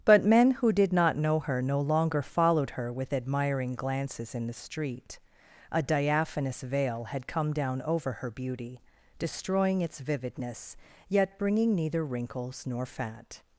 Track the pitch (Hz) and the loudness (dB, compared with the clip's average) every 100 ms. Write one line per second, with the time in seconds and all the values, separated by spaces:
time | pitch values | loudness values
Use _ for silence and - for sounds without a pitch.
0 | - 208 208 226 254 254 233 196 196 180 | 8 8 8 6 6 4 2 4 4 4
1 | 170 - 156 156 151 127 127 143 143 156 | 4 2 0 0 0 -2 0 0 2 2
2 | 165 147 - - 165 160 135 - 120 120 | 2 0 -2 2 4 4 0 -4 -6 -6
3 | 131 135 123 139 143 135 127 127 135 135 | -4 -4 -2 -2 0 -2 -4 -4 -4 -4
4 | 139 - 117 123 117 120 - - 147 123 | -4 -8 -8 -6 -6 -8 -10 -6 -6 -6
5 | - - _ _ - - - 165 147 151 | -14 -20 _ _ -20 -20 -4 -4 0 0
6 | 147 151 160 - 135 - 127 139 135 117 | 2 2 0 -2 -4 -6 -4 -2 0 -4
7 | 113 139 - 165 151 147 135 131 - 165 | -6 -8 -4 -2 -2 -2 -2 -4 -2 -2
8 | 139 120 123 120 127 127 120 127 _ _ | -2 -6 -8 -6 -6 -6 -10 -12 _ _
9 | _ - 165 - - 190 190 190 170 - | _ -8 -6 -6 -2 2 2 2 -2 -4
10 | 135 143 123 - 123 117 - - - - | -4 -2 -4 -6 -8 -8 -16 -20 -20 -20
11 | - 196 190 - 202 208 226 190 156 165 | 0 2 2 0 0 2 2 2 0 -2
12 | 151 123 120 127 123 - 127 123 127 - | -2 -4 -4 -6 -8 -8 -6 -4 -6 -6
13 | 113 113 - - _ | -6 -8 -16 -20 _